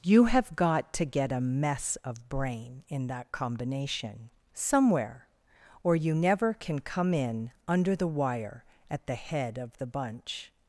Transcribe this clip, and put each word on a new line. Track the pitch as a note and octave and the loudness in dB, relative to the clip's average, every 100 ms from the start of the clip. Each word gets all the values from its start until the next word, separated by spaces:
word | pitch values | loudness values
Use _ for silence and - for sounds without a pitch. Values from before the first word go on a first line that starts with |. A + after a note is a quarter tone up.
You | F3 A3 | 8 8
have | A#3 B3+ - | 8 4 2
got | D#3+ F3 D#3+ - | 0 2 2 -2
to | - | -4
get | D#3 C#3 C3+ | -2 0 0
a | B2+ | 0
mess | B2+ C3 D3 C3+ - - | 0 0 0 -2 -4 -6
of | C3 A#2 - | -8 -12 -6
brain | C#3 C3+ A2+ A#2+ B2+ - | -2 -2 -4 -10 -18 -8
in | C#3+ B2+ | -6 -4
that | B2 A#2+ | -6 -8
combination, | - B2+ A#2 B2 C3+ C#3 - A2 G#2 A2+ _ _ | -4 -4 -2 -4 -4 -4 -6 -8 -12 -18 _ _
somewhere, | - - - C4 E3 A2 - _ _ _ _ - - | -6 2 4 6 4 0 -8 _ _ _ _ -20 -4
or | F3 | 0
you | E3 D#3+ | 2 2
never | D#3 F3 G3 A3+ | 2 2 2 0
can | A3 - D3 | -2 -6 -6
come | - F#3 F3+ | -4 -2 2
in | E3 B2 A2+ A#2 _ - | 2 0 -4 -8 _ 0
under | F3+ F#3 | 2 2
the | G3 F3+ | 0 -2
wire | D3 C3+ A#2+ G#2 A#2 - _ _ | 0 -2 -2 -6 -12 -20 _ _
at | D3 | -8
the | - | -6
head | A#2+ - D#3 B2 A#2+ | -8 -4 -4 -4 -6
of | A#2+ - | -10 -8
the | B2+ | -6
bunch. | C#3 B2 E3 - - - _ | -6 -6 -8 -10 -12 -12 _